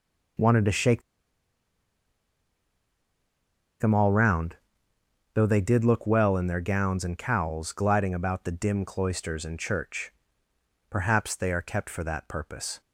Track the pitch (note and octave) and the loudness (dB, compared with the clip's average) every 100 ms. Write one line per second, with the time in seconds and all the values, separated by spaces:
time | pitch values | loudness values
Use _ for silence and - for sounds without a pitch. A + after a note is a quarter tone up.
0 | _ _ _ - A2+ A#2 G#2 - B2 A#2+ | _ _ _ 2 4 6 4 2 2 2
1 | _ _ _ _ _ _ _ _ _ _ | _ _ _ _ _ _ _ _ _ _
2 | _ _ _ _ _ _ _ _ _ _ | _ _ _ _ _ _ _ _ _ _
3 | _ _ _ _ _ _ _ _ A2+ G#2+ | _ _ _ _ _ _ _ _ 2 4
4 | G2+ G2+ A2+ E2+ E2 - _ _ _ _ | 4 4 4 2 -2 -10 _ _ _ _
5 | _ _ _ - G#2+ G#2+ F#2 A#2+ A#2 A#2 | _ _ _ 0 2 2 4 2 4 2
6 | G#2 A2 G#2 F#2+ F2+ F2 F2 G2 G2 F#2 | 2 2 4 2 0 -2 -2 -2 0 -2
7 | F2+ E2+ - A2+ D#2+ D#2+ D#2+ - G2+ G#2 | -4 -8 -4 -2 -2 -6 -10 -2 0 2
8 | F#2+ F2+ F#2 F#2 - F2 G#2 G2+ F#2+ - | 0 -2 -4 -4 -6 -4 -2 -2 -4 -4
9 | F#2 F2 - D#2+ D#2+ E2 - F#2+ C2 - | -4 -4 -6 -8 -8 -10 -6 -6 -6 -10
10 | - _ _ _ _ _ _ _ _ G#2+ | -12 _ _ _ _ _ _ _ _ -4
11 | F2+ A2 - - F#2 F2 - G#2 - - | 0 0 0 -4 -2 -2 -4 -6 -6 -8
12 | D#2+ D2+ _ D#2+ D2 - - - _ | -6 -8 _ -10 -10 -10 -10 -12 _